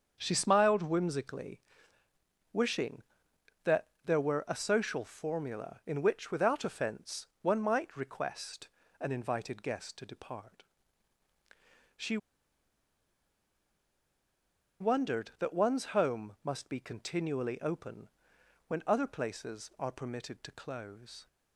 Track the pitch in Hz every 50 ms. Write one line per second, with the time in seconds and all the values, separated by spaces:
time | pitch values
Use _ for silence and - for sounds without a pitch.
0 | _ _ _ _ - - 185 - - 202 196 202 214 214 214 196 170 156 165 175
1 | 180 175 143 139 131 - 131 120 127 - - - _ _ - - - _ _ _
2 | _ _ _ _ _ _ _ _ _ _ - 196 240 226 - - 139 - - -
3 | - _ _ _ _ _ _ _ _ - _ _ _ 170 160 - - _ _ _
4 | _ - 165 151 139 147 147 147 - - 175 - - - 202 226 208 - - 143
5 | 107 - - - - 156 160 165 151 131 113 104 - - - - _ - 151 143
6 | 147 196 - - - - 170 151 180 220 285 - - 185 - - 127 110 110 -
7 | - - - - - _ _ _ - 170 208 220 - 214 220 254 339 - - 139
8 | 135 - - - 139 135 - - - - - - - - _ _ _ _ _ _
9 | - 143 135 123 117 135 120 113 110 - 120 104 - 135 113 98 - - - -
10 | 127 - 113 _ - - 127 107 101 - _ - - _ _ _ _ _ _ _
11 | _ _ _ _ _ _ _ _ _ _ - _ _ _ _ _ _ _ _ _
12 | - - 220 214 _ _ _ _ _ _ _ _ _ _ _ _ _ _ _ _
13 | _ _ _ _ _ _ _ _ _ _ _ _ _ _ _ _ _ _ _ _
14 | _ _ _ _ _ _ _ _ _ _ _ _ _ _ _ _ 190 214 247 277
15 | 269 - 123 113 110 - - _ 180 - - 175 202 240 262 262 - - - 214
16 | 170 139 120 113 107 104 104 _ _ 143 139 - - _ 135 127 _ - 123 110
17 | _ - - 170 165 160 147 131 123 120 120 - - 156 170 - - - 117 113
18 | 104 - _ _ _ _ _ _ _ _ _ _ _ _ 165 170 - - 208 240
19 | 285 - - - 127 113 104 - - 117 110 107 - - _ - - 127 127 -
20 | 135 123 120 120 - - 117 - - - - - - - 135 123 110 101 101 110
21 | 123 - - - - _ _ _ _ _ _